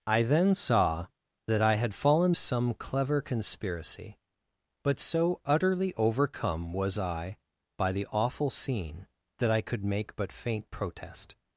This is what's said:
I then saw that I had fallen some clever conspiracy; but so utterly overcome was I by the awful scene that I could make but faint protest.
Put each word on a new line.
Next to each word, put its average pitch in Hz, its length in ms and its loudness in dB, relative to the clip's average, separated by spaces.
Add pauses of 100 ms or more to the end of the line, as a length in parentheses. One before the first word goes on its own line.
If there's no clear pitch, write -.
I 113 160 4
then 170 320 4
saw 90 520 2 (400)
that 110 140 2
I 110 140 4
had 107 180 -2
fallen 170 420 4
some 123 380 0
clever 139 480 -2
conspiracy; 101 960 -6 (640)
but 139 160 0
so 170 480 0
utterly 185 480 0
overcome 110 800 0
was 95 260 0
I 90 400 -4 (380)
by 95 160 2
the 98 200 -2
awful 123 380 0
scene 90 560 -2 (320)
that 117 120 2
I 110 120 2
could 104 220 -6
make 101 320 -2
but 98 160 -4
faint 110 380 -6
protest. - 680 -10 (200)